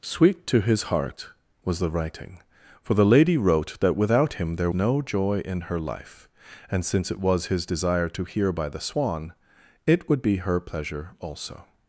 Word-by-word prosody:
Sweet 175 +1 +3
to 120 - +4
his 110 0 +2
heart - - -4 0.3
was 90 -2 -2
the 85 -2 -1
writing, 85 +3 -7 0.4
for - - -1
the 105 0 +6
lady 155 - +7
wrote 80 - +1
that - - +3
without 115 +9 +3
him 85 -3 -4
there 85 0 0
no 115 +10 +1
joy 100 -6 -1
in 90 -2 -5
her 85 -1 -4
life, 80 0 -10 0.4
and 90 -2 -1
since 90 +1 0
it - - -5
was 95 -2 +1
his 90 -2 -1
desire 90 -1 0
to 90 +1 -6
hear 100 -1 -1
by 80 -3 -4
the - - -10
swan, 80 +2 -3 0.5
it 170 +2 +4
would 150 -4 +2
be 105 -5 +1
her 90 -1 -1
pleasure 75 -1 -8
also. 85 -4 -10
95 Hz, 185 wpm, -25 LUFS, 85-105 Hz, 0.5 s, lady